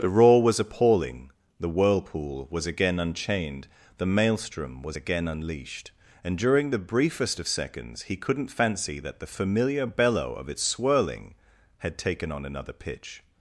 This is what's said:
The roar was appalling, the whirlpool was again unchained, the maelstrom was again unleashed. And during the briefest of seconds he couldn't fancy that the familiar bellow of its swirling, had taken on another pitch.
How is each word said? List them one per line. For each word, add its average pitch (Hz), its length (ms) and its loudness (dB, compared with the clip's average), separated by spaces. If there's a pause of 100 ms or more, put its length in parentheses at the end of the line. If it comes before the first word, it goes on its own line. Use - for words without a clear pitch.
The 92 80 2
roar 120 320 10
was 117 180 4
appalling, 82 680 2 (300)
the 85 100 -4
whirlpool 80 800 0
was 82 160 -4
again 90 340 0
unchained, 82 680 -4 (320)
the 92 80 0
maelstrom 95 720 -2
was 78 160 -8
again 85 320 -2
unleashed. 78 640 -8 (320)
And 90 160 -2
during 139 320 2
the 127 80 0
briefest 117 640 0
of 82 80 -6
seconds 60 540 -8
he 98 140 -4
couldn't 135 300 -2
fancy 95 540 -4
that 69 180 -10
the - 80 -10
familiar 123 600 0
bellow 101 500 0
of 67 140 -10
its 71 120 -8
swirling, 110 720 0 (460)
had - 180 -6
taken 87 340 -4
on 71 140 -6
another 69 280 -8
pitch. - 500 -12 (180)